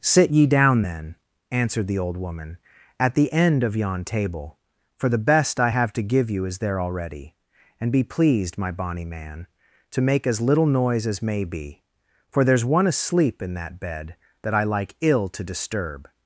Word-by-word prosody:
"Sit 180 -4 +6
ye 150 0 +6
down, 135 -4 +5
then," 85 -4 -6 0.4
answered 115 -4 -1
the 100 0 -2
old 90 -1 -4
woman, 85 -2 -9 0.4
"at 130 +1 +1
the 145 0 +4
end 160 -6 +4
of 110 -2 -1
yon 95 -4 -3
table, 85 -9 -5 0.4
for 130 - -1
the 120 - +2
best 145 +4 +3
I 120 -1 +4
have 120 -1 +1
to 115 - -3
give 125 +3 +1
you 95 -3 -3
is 90 0 -7
there 100 -3 -2
already. 85 -6 -7 0.5
And 120 +1 -1
be 135 0 +3
pleased, 115 - +1
my 95 -2 -3
bonny 85 -1 -7
man, 80 0 -12 0.4
to - - -2
make 135 0 +1
as 115 -2 0
little 145 +6 +4
noise 125 -5 +1
as 105 -1 -4
may 105 -3 -2
be; 75 -4 -11 0.5
for 135 - +2
there's 130 -2 +4
one 160 +9 +3
asleep 170 - +1
in 90 -2 -6
that 85 +1 -10
bed 80 -2 -9 0.3
that 110 - -4
I 105 0 +3
like 105 -2 -3
ill 130 -12 +2
to 100 +2 -9
disturb." 85 -6 -6
105 Hz, 190 wpm, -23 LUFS, 90-130 Hz, 0.5 s, Sit